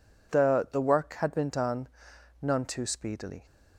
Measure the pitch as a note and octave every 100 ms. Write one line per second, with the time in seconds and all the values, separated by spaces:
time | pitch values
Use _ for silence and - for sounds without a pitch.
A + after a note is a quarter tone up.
0 | _ - - D3 C#3 C3 - C#3 C3+ D3
1 | - - D#3 D#3 D3 C3+ B2 B2 C3 -
2 | - - - - C#3+ C3 B2+ - A#2+ -
3 | A2 G#2+ F#2+ F2+ - _ _